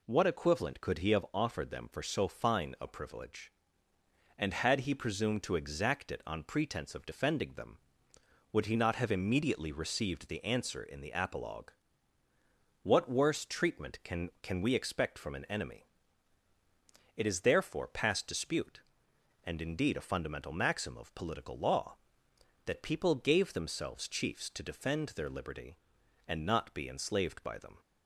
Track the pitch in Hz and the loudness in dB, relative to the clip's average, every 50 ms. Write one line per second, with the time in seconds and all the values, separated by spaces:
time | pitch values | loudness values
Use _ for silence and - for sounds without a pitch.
0 | _ - 113 147 190 185 - - - 175 - - 87 73 67 - - - 90 76 | _ 4 4 6 6 4 2 4 4 4 4 4 2 -4 -4 -4 -2 -2 0 2
1 | 85 104 107 101 - - - 95 117 113 - - 71 62 64 62 60 - - - | 4 6 4 4 4 2 0 0 0 2 0 -4 -6 -4 -6 -10 -10 -8 -8 -8
2 | - - - - 98 87 - - - 117 113 101 78 67 64 _ 67 69 - - | -6 -2 2 2 2 2 2 2 2 2 2 2 0 -4 -6 _ -10 -12 -8 -10
3 | 76 69 71 58 65 65 - - - - _ _ _ _ _ _ _ _ _ _ | -10 -8 -8 -12 -12 -12 -14 -16 -16 -18 _ _ _ _ _ _ _ _ _ _
4 | _ _ _ _ _ _ _ - 101 98 - - - 123 139 139 127 143 139 - | _ _ _ _ _ _ _ -2 0 0 0 4 4 6 4 4 4 -2 -2 0
5 | - 117 98 98 110 107 107 104 - - 95 80 71 71 76 78 98 120 139 - | 0 -2 0 2 2 2 2 0 0 0 0 0 0 -2 -2 0 2 2 2 0
6 | - - 76 - - - 78 80 73 - - 151 156 - - 90 71 - - 73 | -4 -8 -8 -8 -6 -8 -8 -8 -8 -4 -2 -2 -2 -2 -4 -8 -6 -6 -10 -10
7 | - - - - 131 143 165 127 85 69 64 - 57 57 55 - _ _ _ _ | -10 -10 -4 -2 0 0 2 0 -2 -4 -6 -12 -12 -12 -14 -20 _ _ _ _
8 | _ _ - - _ _ _ _ _ _ - 107 104 101 113 113 113 113 113 - | _ _ -20 -20 _ _ _ _ _ _ 2 2 4 4 2 4 4 4 4 2
9 | 123 110 107 92 92 104 120 147 147 139 107 - 80 78 71 73 78 - - - | 2 2 2 2 4 4 4 4 4 2 0 0 -2 -4 -4 -4 -4 -4 -2 0
10 | 117 95 82 - - - 85 76 - 98 120 127 113 - - 65 50 - - 71 | 0 0 0 -2 -4 -8 -8 -6 -2 0 0 0 0 -2 -6 -6 -8 -8 -10 -10
11 | 69 69 58 85 92 - - 73 58 55 52 57 - - _ _ _ _ _ _ | -10 -6 -2 -2 -2 0 -2 -6 -6 -4 -8 -8 -12 -14 _ _ _ _ _ _
12 | _ _ _ _ _ _ _ _ _ _ _ _ _ _ _ _ _ 92 117 175 | _ _ _ _ _ _ _ _ _ _ _ _ _ _ _ _ _ 6 6 6
13 | - - 123 127 143 151 147 - - _ - - 175 175 - - 73 65 - - | 6 4 4 4 6 4 4 0 -6 _ -2 0 0 0 0 -2 -10 -10 -10 -12
14 | _ - 90 87 87 87 _ _ - - 98 90 87 120 131 110 - - - - | _ -4 -2 -2 -2 -4 _ _ -6 -4 -2 0 2 2 2 2 0 -2 -2 -2
15 | 131 - - - - 73 69 69 73 - 101 107 82 64 55 50 - _ _ _ | -2 -2 -4 -10 -8 -8 -8 -8 -6 -4 -4 -4 -4 -4 -8 -16 -20 _ _ _
16 | _ _ _ _ _ _ _ _ _ _ _ _ _ _ _ _ _ - _ - | _ _ _ _ _ _ _ _ _ _ _ _ _ _ _ _ _ -20 _ -20
17 | _ _ _ - 110 107 92 - - 123 143 190 185 - - 73 64 - _ - | _ _ _ -2 0 0 0 4 4 6 6 6 2 0 -4 -4 -6 -4 _ 0
18 | - 110 101 - - - - - - _ 165 151 - - _ - _ _ _ _ | 2 2 2 0 -4 -4 -6 -6 -4 _ -2 -2 -2 -2 _ -20 _ _ _ _
19 | _ _ _ _ _ _ _ _ _ 85 85 80 80 82 82 82 139 143 98 - | _ _ _ _ _ _ _ _ _ -6 -4 -4 -4 -4 0 2 2 2 2 0
20 | - - 98 92 80 76 73 71 - 71 76 90 113 151 165 - - - 62 58 | -2 -2 -2 0 0 -2 -6 -6 -6 -6 -2 0 0 0 0 -2 -6 -8 -8 -12
21 | 57 - _ - 95 80 76 67 73 - 62 64 87 131 185 104 - - - _ | -14 -14 _ -6 -6 -6 -6 -6 -8 -10 -8 -2 2 2 2 2 0 -4 -16 _
22 | _ _ _ _ _ _ _ _ _ _ _ _ _ - 175 - - - 156 165 | _ _ _ _ _ _ _ _ _ _ _ _ _ -4 -4 -4 -2 -4 -2 2
23 | - 180 156 123 - 139 151 175 190 - - - 80 76 - - - 67 60 - | 2 2 2 4 4 4 6 6 4 2 -2 -6 -4 -4 -4 -6 -6 -6 -6 -8
24 | - - - - 131 98 - - - - _ - 80 - - - - 131 147 156 | -10 -6 -4 -2 -2 -2 -4 -6 -12 -10 _ -8 -8 -8 -10 -6 -2 -2 -2 -2
25 | 151 - - - 78 69 67 67 - - 67 67 62 62 - _ _ _ _ _ | -2 -4 -4 -4 -4 -4 -4 -6 -8 -8 -10 -10 -12 -14 -16 _ _ _ _ _
26 | _ _ _ _ _ - 85 80 78 87 113 117 - - _ 85 69 64 65 - | _ _ _ _ _ -6 -4 -2 2 2 2 2 2 -2 _ -8 -8 -6 -8 -8
27 | - - 107 98 92 78 - - _ - 57 - - - - - _ _ _ _ | -6 0 0 2 0 0 -2 -6 _ -8 -8 -8 -12 -16 -20 -20 _ _ _ _
28 | _ | _